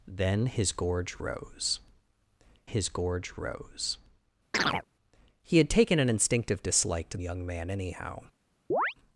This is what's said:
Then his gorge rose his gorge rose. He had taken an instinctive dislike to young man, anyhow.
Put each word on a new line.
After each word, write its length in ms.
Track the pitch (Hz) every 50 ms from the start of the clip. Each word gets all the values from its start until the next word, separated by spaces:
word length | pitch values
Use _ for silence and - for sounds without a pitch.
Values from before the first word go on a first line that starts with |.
| _
Then 400 | - 92 92 95 92 98 104 117
his 240 | 127 - - 101 -
gorge 480 | - - 90 87 90 90 92 - -
rose 640 | - - - - - - - - - - - - - - - - _ _ _ _ _ _ _ _ _ _ - - _ _
his 240 | - - 107 92 -
gorge 480 | - 90 87 90 90 90 92 - -
rose. 600 | - - - - - - - - - - - - - - - _ _ _ _ _ _ _ _ - - - - - - - _ _ _ _ _ _ _ - - _ _ _
He 140 | - 180
had 120 | 165 151 -
taken 300 | - 202 233 - 185 156
an 100 | 135 123
instinctive 540 | 113 104 - - 127 120 110 - 104 95 -
dislike 460 | 92 87 - - 87 85 85 - -
to 80 | - 95
young 260 | 90 87 87 92 90
man, 240 | 90 87 82 82 87
anyhow. 520 | 98 98 92 87 82 - - - - - - - _ _ _ _ _ _ _ _ 415 605 - 1077 - - - _ _